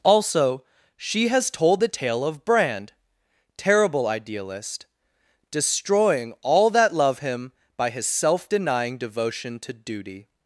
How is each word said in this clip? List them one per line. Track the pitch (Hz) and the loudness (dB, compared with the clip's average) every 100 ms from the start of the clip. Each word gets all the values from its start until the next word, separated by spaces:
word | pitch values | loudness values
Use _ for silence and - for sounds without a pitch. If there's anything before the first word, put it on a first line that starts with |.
Also | - 214 208 165 135 131 _ _ _ _ | 6 4 4 0 0 -2 _ _ _ _
she | - 208 233 | -6 -2 2
has | 254 247 | 2 0
told | - 160 190 | 2 2 4
the | 226 | 0
tale | - 127 117 | -2 -4 -2
of | 147 151 | -4 -6
Brand, | - 233 160 104 104 _ _ _ _ _ _ - | 0 2 2 -4 -12 _ _ _ _ _ _ -4
terrible | 190 208 208 143 117 | 2 4 4 0 -2
idealist, | 110 110 104 95 98 110 - - _ _ _ _ _ _ | -2 -6 -8 -8 -10 -10 -14 -16 _ _ _ _ _ _
destroying | 151 143 - - 202 214 139 117 - | -4 -2 -4 0 2 4 0 -4 -8
all | 127 170 220 | 2 4 4
that | 226 220 | 4 2
love | 160 139 131 | 4 2 0
him | 139 123 127 _ _ - | -6 -6 -10 _ _ -4
by | 123 | -4
his | 123 - | -2 -6
self | - 156 175 - | 0 0 0 0
denying | 202 170 123 120 127 | -2 0 -2 -2 -6
devotion | 120 107 113 - 123 117 | -8 -4 -4 -4 -10 -12
to | - | -12
duty. | 117 113 107 98 95 101 _ | -14 -10 -10 -10 -16 -18 _